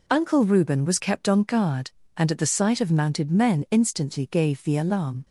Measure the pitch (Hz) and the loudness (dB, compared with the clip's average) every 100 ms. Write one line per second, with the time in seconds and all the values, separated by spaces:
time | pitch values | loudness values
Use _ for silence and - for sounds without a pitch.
0 | _ 285 330 302 202 196 156 139 143 185 | _ 0 2 2 4 4 2 0 0 -2
1 | - 202 - 202 208 233 185 131 135 _ | -4 -2 0 0 2 0 0 -2 -8 _
2 | - - 160 156 151 - 202 233 190 160 | -18 -2 -2 0 -2 0 0 0 0 0
3 | 151 147 147 180 240 156 - 220 233 - | 0 -2 0 2 2 0 0 0 0 -2
4 | 143 - 135 175 156 135 - 147 165 202 | -6 -6 -4 0 0 -2 -2 -2 0 -2
5 | 147 127 139 | -4 -8 -12